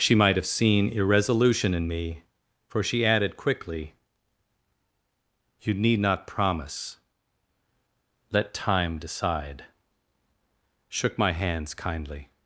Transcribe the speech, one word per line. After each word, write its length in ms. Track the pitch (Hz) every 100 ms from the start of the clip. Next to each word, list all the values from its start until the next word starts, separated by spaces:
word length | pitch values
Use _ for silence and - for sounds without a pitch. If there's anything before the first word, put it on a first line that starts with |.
She 140 | -
might 200 | 113 101
have 120 | 92 -
seen 420 | - 113 104 104
irresolution 840 | 117 98 104 104 117 123 113 101
in 120 | 87 82
me, 360 | 85 85 80 _ _ _ _ _
for 140 | 110
she 240 | 98 120
added 320 | 110 110 98 -
quickly, 560 | 139 131 - 80 78 _ _ _ _ _ _ _ _ _ _ _ _ _ _ _ _ _
"You 140 | 110
need 260 | 98 113 110
not 300 | 101 92 -
promise 720 | - 95 85 71 - - - _ _ _ _ _ _ _ _ _ _ _ _ _
let 240 | 104 104
time 460 | - - 95 85 80
decide," 640 | 80 - 90 80 71 69 - _ _ _ _ _ _ _ _ _ _ _ _
shook 300 | - 123 -
my 160 | 101
hands 400 | 82 92 82 78
kindly. 560 | - 90 82 73 73 71 _